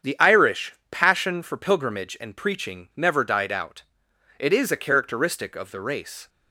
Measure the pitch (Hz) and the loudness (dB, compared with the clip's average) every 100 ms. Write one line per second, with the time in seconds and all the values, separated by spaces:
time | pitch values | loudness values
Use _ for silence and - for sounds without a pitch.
0 | 131 143 170 214 135 95 - _ _ - | -8 4 6 8 4 0 -10 _ _ 2
1 | 175 185 190 175 165 101 - 190 131 104 | 2 2 -2 -6 -8 -10 0 0 0 -6
2 | 95 - 110 98 202 190 - 92 87 - | -10 -12 -14 -6 -6 -4 -8 -10 -16 -2
3 | 175 147 117 104 98 98 82 - _ _ | 0 2 0 0 0 -4 -6 -12 _ _
4 | _ _ _ _ 143 220 262 - - 139 | _ _ _ _ 2 2 2 -4 2 2
5 | - 117 135 - 98 90 95 98 104 131 | 2 -2 -2 -2 -8 -10 -12 -10 -6 -8
6 | - - - _ _ | -8 -16 -20 _ _